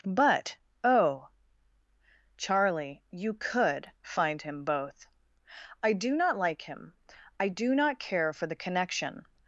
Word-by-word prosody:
"But, 230 +9 +3 0.3
oh! 240 - +4 1.1
Charlie, 180 -8 0
you 210 +4 -5
could 225 -7 0
find 155 -5 -1
him 145 -1 -9
both." 140 -2 -3 0.8
"I 220 0 +4
do 240 +8 0
not 350 +1 +2
like 175 -5 -1
him. - - -14 0.4
I 195 +1 +1
do 235 +7 0
not 290 -2 +3
care 160 -5 0
for 170 - -5
the 165 - -6
connection." 180 0 -3
185 Hz, 125 wpm, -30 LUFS, 155-230 Hz, 1.1 s, oh